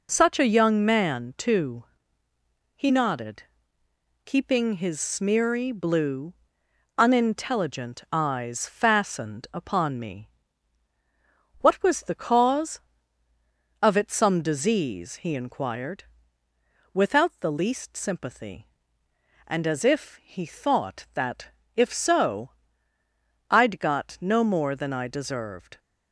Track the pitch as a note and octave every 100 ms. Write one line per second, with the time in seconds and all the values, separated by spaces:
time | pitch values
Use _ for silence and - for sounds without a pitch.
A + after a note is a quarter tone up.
0 | - - E4 - B3+ A3 A3 G#3+ G#3 A3+
1 | F3+ B2 A#2+ - - G#3 C#3+ A#2+ - _
2 | _ _ _ _ _ _ _ _ C#4 C4
3 | A#3 D3 G#2+ G#2 - _ _ _ _ _
4 | _ _ - C4+ - B3+ A#3 F#3+ F#3 D3+
5 | - - G3 A3 A#3 A#3+ B3+ G#3+ E3+ E3
6 | D3 C3+ D#3 - _ _ _ _ _ -
7 | A#3 B3+ A#3 G#3+ - A#3+ D#3+ - A#2+ A#2+
8 | - D#3+ D3+ B2+ A#2+ A#2+ - - A#3 G#3+
9 | G3 - A2 G#2+ - F3 - G3 D3+ B2+
10 | A2+ F#2+ G#2+ _ _ _ _ _ _ _
11 | _ _ _ _ _ - C#4+ - F#4+ C#4
12 | - E3+ - A#3+ B3 C#4 D#4+ - _ _
13 | _ _ _ _ _ _ _ _ A3 G3
14 | G#3 - G#3+ F3+ D#3 D3 F3 A3 C#3 F#2
15 | F2 - F3 C#3 B2 - C3 A#2 C3+ G3
16 | - _ _ _ _ _ _ _ _ F#3
17 | G3 C#4+ E4+ _ E3 D3 G3+ C4 - -
18 | - F#3 B2+ - G#2+ F#2+ - _ _ _
19 | _ _ _ _ - E3 D#3+ D3 A#3+ D4+
20 | - - _ - E3+ - D4 B3 F#2+ -
21 | - - B2+ - - _ _ - A#3+ -
22 | - E4+ E3+ G#2 B2+ _ _ _ _ _
23 | _ _ _ _ _ G#3 A#3+ F3+ D#3+ C#3+
24 | - - F3+ A3+ A3+ F3+ C#3+ C#3 C#3+ C3
25 | B2 C#3+ C3 C3 G#2+ F2+ _ - _ _
26 | _